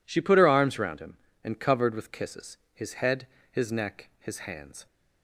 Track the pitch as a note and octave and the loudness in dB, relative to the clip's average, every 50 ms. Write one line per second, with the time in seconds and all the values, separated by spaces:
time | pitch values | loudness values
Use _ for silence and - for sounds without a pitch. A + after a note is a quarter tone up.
0 | _ - - E3 - - G3 F#3+ F#3 D3+ C3+ C#3 C#3 C3+ - - G#2 F2 D#2 - | _ -2 -4 -2 2 4 6 8 8 8 6 6 4 2 0 -4 -6 -6 -6 -12
1 | D#2+ E2+ F2 _ _ _ _ _ _ A2 A2+ - - C#3 C3+ A#2+ B2 A#2+ A2 A2 | -14 -18 -18 _ _ _ _ _ _ -8 -8 -4 0 0 2 2 2 -2 -2 -4
2 | - - - - G2 - - - - - - _ _ _ _ - A2+ - - - | -12 -12 -10 -10 -10 -10 -10 -16 -18 -18 -20 _ _ _ _ -12 -12 -12 -8 -4
3 | B2+ B2+ C3 C3 B2 _ _ _ _ _ _ C3 B2 A2 A2+ A2+ G#2+ G2 - - | -2 -2 -2 -2 -8 _ _ _ _ _ _ -4 -4 -2 -4 -4 -4 -6 -10 -14
4 | - _ _ _ _ - G#2 - - G2+ F2 D2+ C#2+ C#2+ - - - _ _ _ | -20 _ _ _ _ -12 -12 -10 -12 -12 -12 -12 -14 -18 -20 -20 -20 _ _ _
5 | _ _ _ _ | _ _ _ _